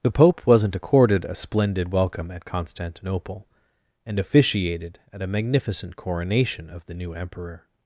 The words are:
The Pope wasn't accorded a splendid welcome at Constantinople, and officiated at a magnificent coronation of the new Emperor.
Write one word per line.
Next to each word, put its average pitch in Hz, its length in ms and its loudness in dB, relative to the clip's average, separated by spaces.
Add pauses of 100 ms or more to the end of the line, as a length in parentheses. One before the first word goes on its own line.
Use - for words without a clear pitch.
The 131 60 2
Pope 160 380 4
wasn't 107 280 6
accorded 107 500 4
a 87 100 -6
splendid 98 560 -2
welcome 92 400 0
at 87 120 -12
Constantinople, 92 1000 -8 (580)
and 107 140 -4
officiated 90 800 0 (160)
at 98 80 -10
a 95 60 -4
magnificent 104 680 -4
coronation 87 760 -2
of 85 160 -14
the 87 80 -12
new 87 180 -8
Emperor. 85 540 -10 (180)